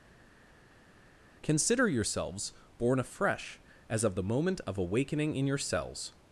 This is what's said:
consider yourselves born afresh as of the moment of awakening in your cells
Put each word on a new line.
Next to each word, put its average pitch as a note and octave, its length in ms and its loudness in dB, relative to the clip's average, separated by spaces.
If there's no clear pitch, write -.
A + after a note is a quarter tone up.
consider A3+ 460 4
yourselves G2+ 640 -2
born B2 220 4
afresh - 640 -2
as A2 160 0
of G2 140 2
the F#2+ 80 -2
moment D3+ 380 0
of G2 160 -4
awakening C3+ 580 0
in C3+ 100 0
your C#3 120 0
cells - 580 -6